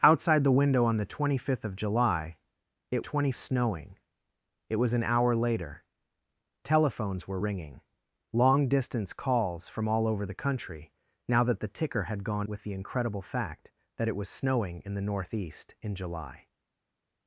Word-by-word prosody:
Outside 155 -1 +8
the 135 -2 +6
window 135 -3 +5
on 115 -1 +3
the 105 - -1
twenty 145 +2 0
fifth 130 -1 -2
of 105 -4 -5
July 100 -7 +1 0.5
it - - -1
twenty 145 -2 0
snowing. 115 - -1 0.7
It 110 - -1
was 120 0 +3
an 120 -1 +2
hour 120 +1 +3
later. 115 -10 -2 0.8
Telephones 120 - +1
were 95 -1 -4
ringing. 90 -8 -4 0.5
Long 130 +3 +5
distance 125 -7 +1
calls 105 -10 -1
from 110 -1 -3
all 110 0 +2
over 105 -2 -1
the 95 - -9
country 90 - -4 0.3
now 120 0 +5
that 120 -1 +1
the 110 - -3
ticker 115 0 -2
had 100 +2 -5
gone 105 0 -2
with 105 -1 -8
the 105 - -5
incredible 100 +1 -3
fact - - -5 0.3
that 115 - 0
it 115 - -1
was 100 -1 -3
snowing 115 -11 0
in 100 0 -6
the 100 +1 -3
Northeast 100 -4 -5
in 105 -2 -4
July. 85 -7 -7
110 Hz, 165 wpm, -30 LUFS, 95-125 Hz, 0.8 s, Outside